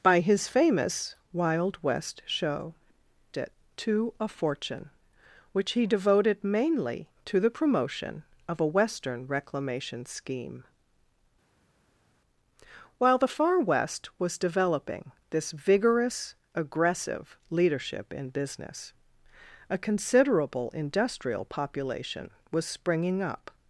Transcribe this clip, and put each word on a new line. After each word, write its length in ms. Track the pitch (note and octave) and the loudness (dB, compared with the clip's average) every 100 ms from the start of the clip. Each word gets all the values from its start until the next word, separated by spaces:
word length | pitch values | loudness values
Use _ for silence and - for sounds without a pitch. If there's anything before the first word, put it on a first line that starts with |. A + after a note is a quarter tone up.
By 180 | F#3 F3 | 6 6
his 260 | E3+ G3+ - | 4 2 2
famous 680 | B3+ E4 F#3 B2+ - - - _ | 4 4 4 0 -4 -8 -14 _
Wild 460 | F3 E3+ E3 F#3 - | -2 0 2 -2 -2
West 400 | D3 B2 - - | -2 -2 -4 -14
Show, 480 | - - D#3+ D3 D#3+ - _ _ _ _ _ - | -8 -4 -2 -4 -8 -16 _ _ _ _ _ -8
it 160 | - _ _ - | -8 _ _ -6
to 360 | - G#3+ A3+ - | 0 0 0 -4
a 80 | A3 | -8
fortune 640 | - D#3+ C#3 - B2 D3 _ _ _ - - _ | -2 -2 -2 -8 -10 -12 _ _ _ -20 -20 _
which 200 | G3 G3 | -2 0
he 160 | A#3+ A3 | 0 2
devoted 560 | G3+ G3+ G3+ G#3 G3+ | 2 6 6 4 0
mainly 680 | G3+ G#3 D4+ D4+ B2 A#2+ - _ | 0 0 2 2 -2 -6 -12 _
to 160 | - F#3+ | -2 0
the 100 | A3+ | 0
promotion 720 | - D#4 F#3+ B2+ - - D#3 - _ - | 2 2 2 0 -4 -10 -12 -18 _ -10
of 120 | E3 | -2
a 60 | D#3 | 0
western 600 | F#3 A3 - C3+ A#2+ C3 | 2 0 -2 -8 -8 -4
reclamation 800 | C#3+ - C#3+ C#3 B2 - A#2+ A#2+ | -4 -4 -6 -4 -4 -6 -10 -12
scheme. 580 | - - C3 A#2+ B2 - _ _ _ _ _ _ _ _ _ _ _ _ _ _ _ _ _ _ _ - - - _ | -12 -8 -8 -8 -14 -18 _ _ _ _ _ _ _ _ _ _ _ _ _ _ _ _ _ _ _ -20 -20 -20 _
While 200 | B3 B3+ | 4 4
the 100 | B3+ | 2
Far 320 | - D#4+ F4+ | 2 2 4
West 500 | G#3 C3+ A2+ - - _ | 2 2 0 -6 -14 _
was 220 | F3 - | -4 0
developing 720 | F3+ F3+ F#3 D3 - - - _ _ | 0 2 2 0 -4 -10 -12 _ _
this 220 | D#3+ - | -4 -4
vigorous, 840 | D3+ - G3+ A#3 A#3 B3 - - - _ - | -4 4 4 6 2 0 -4 -10 -16 _ -6
aggressive 840 | D3+ D#3+ E3+ F3 - - - - _ | -4 2 2 2 -6 -8 -10 -20 _
leadership 640 | E3 F3 C#3 - - - | 2 2 2 -4 -10 -8
in 180 | - C3+ | -10 -6
business, 640 | C3+ C#3 - - - - _ _ _ _ - - - - | -4 -6 -8 -14 -14 -18 _ _ _ _ -20 -20 -20 -6
a 80 | F#3 | -4
considerable 920 | - G#3 - B3 C#4 F#3+ C#3 B2+ A#2+ | -2 -2 4 4 6 4 2 -4 -4
industrial 720 | D3+ D3 F#3+ B3 - B2+ G2+ | -4 -2 0 -2 -2 -4 -4
population 880 | G2 - C#3+ C#3 C3+ A#2 B2+ - - _ _ | -6 -6 -4 -4 -4 -6 -8 -10 -12 _ _
was 160 | D#3+ E3 | -4 -4
springing 560 | - - E3 F3 F#3 | -6 -2 0 0 -2
up. 300 | F3+ - - _ | -4 -6 -14 _